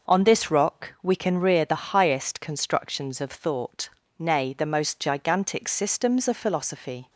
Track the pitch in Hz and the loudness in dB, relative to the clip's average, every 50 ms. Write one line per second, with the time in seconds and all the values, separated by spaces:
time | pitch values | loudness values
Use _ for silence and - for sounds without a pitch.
0 | _ - 180 185 196 220 226 - - - 160 147 143 165 _ _ - - - _ | _ 4 2 6 6 6 6 6 4 2 2 4 4 2 _ _ -18 -18 -16 _
1 | - 180 185 - - 185 180 180 175 190 180 170 156 - 160 147 - - - 196 | 0 0 0 0 0 0 0 2 2 4 4 4 2 0 -2 -4 -4 0 2 4
2 | 190 160 135 135 - - - - - - 151 143 - - - - - - - - | 4 4 2 -2 -4 -8 -10 -10 -8 -8 -6 -6 -2 -2 -2 -2 -2 -4 -8 -8
3 | 143 135 131 - 143 131 - - - 170 143 123 120 - _ - - - _ _ | -6 -8 -6 -6 -8 -8 -8 -6 -4 -4 -4 -4 -6 -8 _ -12 -14 -14 _ _
4 | _ _ _ - 165 165 160 143 131 131 135 - 156 151 156 151 156 - - _ | _ _ _ -6 -2 0 0 0 0 -2 -2 -4 -2 0 0 0 0 -2 -6 _
5 | - 151 139 139 _ 165 170 190 196 - - 123 - - - - 196 202 - - | -2 -2 -2 -2 _ 0 0 0 0 -4 -6 -8 -6 -6 -4 -4 -4 -4 -2 0
6 | - 240 247 254 - 254 233 - - 220 175 147 - - 151 - - 139 127 123 | 0 2 2 2 0 -2 -4 -2 -2 -2 -2 -2 -4 -6 -10 -10 -10 -10 -10 -10
7 | 131 _ _ | -12 _ _